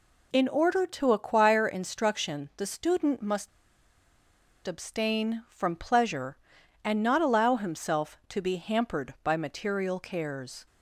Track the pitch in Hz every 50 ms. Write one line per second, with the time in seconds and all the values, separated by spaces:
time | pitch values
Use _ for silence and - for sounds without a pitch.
0 | _ _ _ _ _ _ - 262 262 254 - 196 320 349 359 381 370 349 - -
1 | 285 254 214 202 - - - 220 214 214 220 220 220 - - 185 185 - - -
2 | 226 214 208 - - - 151 147 143 147 _ - 202 190 - - - 330 359 359
3 | - 294 277 - 208 208 208 202 - _ _ _ _ _ _ _ _ _ _ _
4 | _ _ _ _ _ _ _ _ _ _ _ _ _ 196 170 - - - _ 226
5 | 220 220 220 220 220 220 226 226 226 _ _ - - 175 170 - - - 247 240
6 | 240 214 175 135 127 131 - _ _ _ _ - _ _ _ _ - 214 214 214
7 | 214 233 262 320 339 277 233 214 226 240 262 233 202 180 156 - - - 160 151
8 | 151 - - _ _ _ - 208 175 185 185 175 - - 220 226 233 - - 151
9 | 131 123 - _ _ 156 160 160 160 143 - - - 208 202 196 190 185 185 180
10 | - - - 175 160 147 139 135 127 123 - - - _ _ _